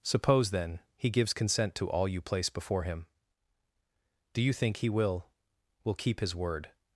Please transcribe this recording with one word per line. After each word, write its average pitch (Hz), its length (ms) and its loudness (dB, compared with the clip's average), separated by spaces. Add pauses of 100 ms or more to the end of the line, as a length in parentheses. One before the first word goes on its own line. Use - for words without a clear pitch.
Suppose 131 460 4
then, 85 300 -4 (180)
he 127 120 0
gives 113 240 2
consent 107 420 0
to 95 140 -2
all 92 180 0
you 92 140 -2
place 92 280 -2
before 90 340 -2
him? 82 220 -6 (1300)
Do 117 80 0
you 127 120 4
think 113 240 0
he 120 120 0
will 104 380 0 (560)
will 107 120 0
keep - 240 -2
his 85 160 -2
word?" 85 360 -4 (240)